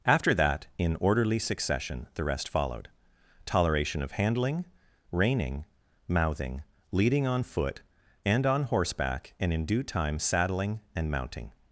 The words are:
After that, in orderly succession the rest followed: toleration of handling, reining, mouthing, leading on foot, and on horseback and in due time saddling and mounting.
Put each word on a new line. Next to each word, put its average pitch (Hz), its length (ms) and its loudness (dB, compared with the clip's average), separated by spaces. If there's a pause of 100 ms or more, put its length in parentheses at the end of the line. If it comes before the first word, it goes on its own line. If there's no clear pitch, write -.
After 147 280 4
that, 73 320 2 (120)
in 85 240 2
orderly 110 380 4
succession - 760 -4
the - 80 -4
rest 69 240 -2
followed: 64 400 -4 (580)
toleration 78 560 2
of 69 120 -6
handling, 123 500 0 (480)
reining, 87 540 0 (420)
mouthing, 76 540 0 (300)
leading 120 340 4
on 127 160 0
foot, - 400 -4 (420)
and 117 220 2
on 139 180 0
horseback 76 760 -2
and 87 120 0
in 80 140 0
due - 160 0
time 76 380 -2
saddling 95 600 0 (140)
and 80 140 -2
mounting. 62 420 -6 (200)